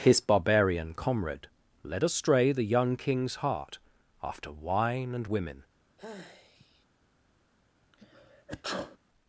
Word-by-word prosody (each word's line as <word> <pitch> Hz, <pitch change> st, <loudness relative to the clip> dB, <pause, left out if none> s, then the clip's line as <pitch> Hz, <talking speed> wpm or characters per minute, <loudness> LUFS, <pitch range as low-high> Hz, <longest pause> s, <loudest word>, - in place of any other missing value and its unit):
His 125 Hz, -3 st, +9 dB
barbarian 95 Hz, -5 st, +3 dB
comrade 110 Hz, -9 st, -3 dB, 0.4 s
led -, -, -5 dB
astray 130 Hz, +2 st, +4 dB
the 130 Hz, -3 st, -1 dB
young 125 Hz, +3 st, +2 dB
king's 130 Hz, -3 st, -1 dB
heart 70 Hz, -, -4 dB, 0.4 s
after -, -, -9 dB
wine 115 Hz, -, -2 dB
and 120 Hz, -2 st, -5 dB
women. 90 Hz, -11 st, -5 dB
110 Hz, 85 wpm, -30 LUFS, 90-125 Hz, 0.4 s, His